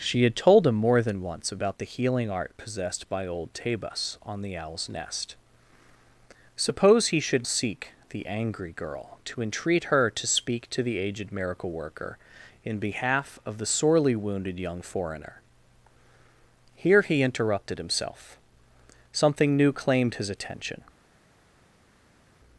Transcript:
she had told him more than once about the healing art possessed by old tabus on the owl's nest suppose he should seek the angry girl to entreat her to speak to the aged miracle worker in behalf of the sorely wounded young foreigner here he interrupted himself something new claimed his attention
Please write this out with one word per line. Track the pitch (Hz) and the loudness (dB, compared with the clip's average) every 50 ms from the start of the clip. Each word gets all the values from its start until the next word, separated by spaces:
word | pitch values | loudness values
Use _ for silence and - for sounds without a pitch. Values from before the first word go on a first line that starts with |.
| - | -4
she | - - 123 123 | 0 2 4 4
had | 120 117 | 4 2
told | - - 175 196 220 170 | 6 8 8 8 10 8
him | 139 110 | 6 2
more | 107 110 117 123 120 110 | 4 4 4 4 4 2
than | 113 101 95 | 0 -4 -4
once | 90 90 82 78 - - | -6 -8 -8 -8 -8 -10
about | 104 92 101 98 98 | -6 -4 -4 -4 -4
the | - 107 | -6 -12
healing | - - - 123 127 127 127 117 107 | -10 -6 -2 -2 0 0 0 -2 -2
art | 95 90 78 - _ | -4 -4 -4 -6 _
possessed | - - 117 104 104 90 87 - - - | -16 -14 -10 -8 -6 -6 -6 -6 -8 -8
by | _ 101 95 95 | _ -6 -6 -4
old | 90 85 85 80 80 _ | -4 -6 -6 -6 -8 _
tabus | - - 120 117 101 - - - - - - - - - | -8 -4 -4 -4 -4 -6 -8 -8 -6 -8 -8 -8 -10 -10
on | 113 104 101 | -10 -8 -8
the | 101 101 92 | -6 -8 -8
owl's | 82 80 78 82 - - - | -8 -8 -8 -8 -8 -8 -8
nest | 104 87 78 - - - - - - - _ _ _ _ _ _ - - _ - - _ _ _ _ _ - _ - _ - - _ | -8 -10 -8 -8 -8 -10 -10 -10 -14 -20 _ _ _ _ _ _ -20 -20 _ -20 -20 _ _ _ _ _ -20 _ -20 _ -20 -20 _
suppose | - - - 143 - - 196 220 240 214 - | -4 -4 -2 0 4 6 8 8 8 6 2
he | - 156 | 0 -2
should | - - - 127 | 0 0 0 0
seek | 123 - - - - 117 90 _ - - - _ _ _ | 0 -2 -4 -2 -2 -2 -4 _ -12 -18 -18 _ _ _
the | - 107 - | -10 -10 -8
angry | 80 101 110 113 113 101 - 95 82 76 | -6 -4 -4 -4 -4 -4 -6 -10 -10 -8
girl | - 85 78 71 65 62 - - - _ | -8 -8 -8 -8 -10 -12 -14 -18 -14 _
to | - - 127 | -10 -6 -6
entreat | 113 107 - - - 160 170 170 - | -4 -4 -6 -4 0 2 2 2 2
her | - 151 139 123 110 | 2 4 4 4 2
to | - - - | 0 -4 -2
speak | - - - - - 120 117 - _ | 0 -2 0 0 -2 -4 -4 -4 _
to | - - | -4 -2
the | 120 123 113 | -2 -2 -2
aged | 90 95 101 104 110 101 101 101 | -2 -2 -4 -4 -6 -8 -8 -6
miracle | 98 92 90 90 - - 92 | -4 -4 -4 -4 -6 -6 -6
worker | 82 80 76 78 - - - - - _ _ - - - - - _ _ _ | -6 -6 -8 -10 -10 -10 -10 -10 -12 _ _ -20 -20 -20 -20 -20 _ _ _
in | 120 107 | -6 -4
behalf | 101 104 104 95 - 127 127 135 139 - - - - _ | -2 -4 -4 -4 -2 0 0 0 0 -2 -4 -16 -14 _
of | 107 107 | -10 -8
the | 110 110 | -6 -4
sorely | - - - 151 151 160 165 147 139 120 | -2 0 2 4 4 4 6 4 4 2
wounded | 107 101 104 101 95 92 95 90 | 2 -2 -2 -4 -2 -4 -4 -4
young | 90 90 85 85 87 | -4 -6 -6 -6 -8
foreigner | 85 - - 98 90 80 78 76 73 - - - _ _ _ _ _ _ _ _ _ _ _ _ _ _ _ _ _ _ _ _ _ _ _ _ _ _ _ | -10 -6 -4 -4 -4 -4 -6 -10 -12 -16 -18 -20 _ _ _ _ _ _ _ _ _ _ _ _ _ _ _ _ _ _ _ _ _ _ _ _ _ _ _
here | - - 165 196 208 | -2 4 6 6 6
he | 190 - 165 143 | 6 4 2 2
interrupted | 131 127 - - 117 110 101 98 - - 92 | 2 2 2 0 0 0 0 -2 -2 -6 -8
himself | 92 82 - - - - - - - - - - _ _ _ _ _ _ _ _ _ _ - - - _ _ | -6 -4 -4 -4 -4 -4 -6 -10 -14 -20 -20 -20 _ _ _ _ _ _ _ _ _ _ -20 -20 -20 _ _
something | - - 151 151 143 - 156 143 143 | -2 2 2 2 4 4 4 4 6
new | 143 143 143 139 | 6 6 4 4
claimed | - - - 131 127 123 120 - | 2 0 2 4 4 4 2 0
his | - 107 98 | -2 -6 -6
attention | 95 _ - - - - - - - - - - _ _ _ _ _ _ _ _ _ _ _ _ _ _ _ _ _ _ _ _ _ _ _ _ _ _ _ _ _ _ - _ _ | -6 _ -8 -12 -12 -10 -10 -10 -12 -12 -16 -20 _ _ _ _ _ _ _ _ _ _ _ _ _ _ _ _ _ _ _ _ _ _ _ _ _ _ _ _ _ _ -20 _ _